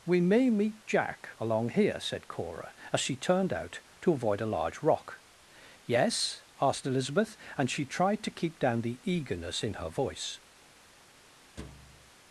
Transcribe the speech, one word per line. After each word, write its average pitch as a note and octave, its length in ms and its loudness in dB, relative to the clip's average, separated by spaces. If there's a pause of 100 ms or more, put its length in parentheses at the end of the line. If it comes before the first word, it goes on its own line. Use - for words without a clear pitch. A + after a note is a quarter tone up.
"We F3+ 140 4
may G#3 300 6
meet G#3+ 380 0
Jack - 420 -2 (100)
along A2+ 300 2
here," F#3 300 2
said - 280 -6
Cora - 460 -8 (180)
as C3+ 80 2
she - 160 -2
turned F#3 380 2
out E2 280 -8 (200)
to F3 120 4
avoid A2 280 0
a A2 100 -2
large E2 300 -2
rock. - 400 0 (640)
"Yes?" - 560 0 (180)
asked C#3 280 0
Elizabeth, C#3 500 0 (220)
and C3 120 2
she D3 140 -2
tried G3+ 400 0
to - 80 -6
keep - 280 -6
down A#2 200 2
the A#2+ 240 -4
eagerness G2+ 580 -4
in G#2+ 120 -4
her E2+ 160 -6
voice. - 500 -4 (1900)